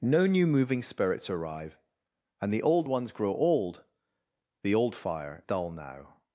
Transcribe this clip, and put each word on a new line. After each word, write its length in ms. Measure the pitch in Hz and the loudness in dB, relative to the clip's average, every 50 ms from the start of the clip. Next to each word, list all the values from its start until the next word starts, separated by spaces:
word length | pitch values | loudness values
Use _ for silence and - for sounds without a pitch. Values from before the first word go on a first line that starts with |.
| - | 2
No 220 | 120 143 170 185 | 2 4 4 4
new 220 | 190 190 185 175 | 4 4 4 4
moving 340 | 165 147 135 131 123 131 123 | 4 4 2 2 2 0 -2
spirits 480 | 120 - - - 104 92 90 - - - | -2 -6 -2 0 0 0 0 -2 -4 -6
arrive, 480 | 95 85 82 80 78 78 78 80 - _ _ _ _ _ _ _ _ _ _ _ _ _ | -4 -4 -4 -6 -6 -8 -10 -10 -12 _ _ _ _ _ _ _ _ _ _ _ _ _
and 100 | 101 101 | -2 0
the 120 | 104 113 - | 0 2 4
old 260 | 151 165 175 156 | 4 4 4 2
ones 240 | 131 131 123 123 110 | 0 -2 -2 -2 -6
grow 240 | - - 107 98 98 | -4 -2 -2 0 0
old... 480 | - 156 175 170 127 98 90 85 - _ _ _ _ _ _ _ _ _ _ _ _ _ _ _ _ - | 2 2 2 2 2 0 -4 -8 -10 _ _ _ _ _ _ _ _ _ _ _ _ _ _ _ _ 0
The 100 | 101 101 | 2 2
old 220 | 110 120 120 - | 4 2 0 -2
fire 480 | - - 92 82 78 73 73 71 - | -4 -6 -4 -4 -4 -6 -10 -12 -14
dull 300 | _ - 101 92 87 85 | _ -4 -2 -2 -2 -4
now. 500 | 82 80 76 67 65 69 71 - - _ _ _ | -6 -10 -12 -12 -14 -14 -18 -20 -20 _ _ _